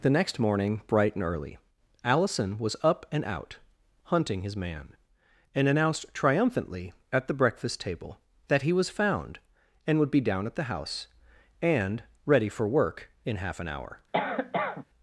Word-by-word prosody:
The 135 - +4
next 155 +5 +3
morning 105 -1 +1
bright 105 -1 +4
and - - -4
early 85 -4 -5 0.4
Allison 125 - +2
was 110 -1 -2
up 160 +1 +3
and 150 0 0
out, - - -7 0.5
hunting 155 - +1
his 100 +1 -6
man, 85 -6 -8 0.6
and 135 0 +4
announced 155 +2 +2
triumphantly 135 - +1 0.2
at 130 0 +2
the - - -1
breakfast 130 -5 +1
table - - -8 0.3
that 140 -1 +4
he 165 +4 +3
was 185 0 +3
found 205 -2 -1 0.5
and 155 0 +4
would 150 -2 +4
be 145 +1 +5
down 105 -4 -1
at - - -10
the - - -3
house - - -5 0.6
and 120 - +2 0.2
ready 135 -8 +5
for 110 +1 -2
work - - +1
in - - -2
half 95 -4 -6
an 85 - -6
hour. 70 -4 -9
120 Hz, 160 wpm, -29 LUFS, 100-155 Hz, 0.6 s, be